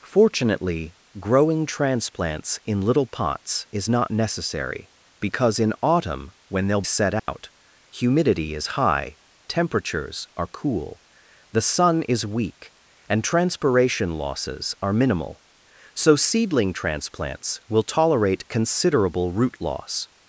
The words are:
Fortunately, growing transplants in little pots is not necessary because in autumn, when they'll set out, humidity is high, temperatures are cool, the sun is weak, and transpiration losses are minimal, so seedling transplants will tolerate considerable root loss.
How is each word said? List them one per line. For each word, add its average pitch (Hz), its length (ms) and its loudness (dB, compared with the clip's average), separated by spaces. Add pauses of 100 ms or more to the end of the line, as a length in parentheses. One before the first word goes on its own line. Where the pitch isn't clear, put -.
Fortunately, 92 920 2 (240)
growing 151 460 4
transplants 123 1000 -2
in 101 160 0
little 131 240 2
pots - 640 -4
is 104 180 -4
not 120 220 2
necessary 104 800 -4 (300)
because 113 400 0
in 110 140 2 (100)
autumn, 90 480 -2 (160)
when 95 200 -2
they'll 101 160 0
set 95 300 0
out, - 380 -6 (400)
humidity 123 640 0
is - 200 -6
high, 73 440 0 (280)
temperatures - 800 -4 (100)
are 85 100 -4
cool, 95 560 -6 (500)
the 110 80 2
sun 165 440 2
is 117 220 0
weak, 104 460 -6 (360)
and 110 140 2
transpiration 127 960 2
losses 71 640 -6
are 98 120 -2
minimal, 107 500 0 (500)
so 151 240 6
seedling 143 560 2
transplants - 960 -6
will 107 160 2
tolerate 120 640 2
considerable 98 840 2
root 117 280 0
loss. - 480 -6 (200)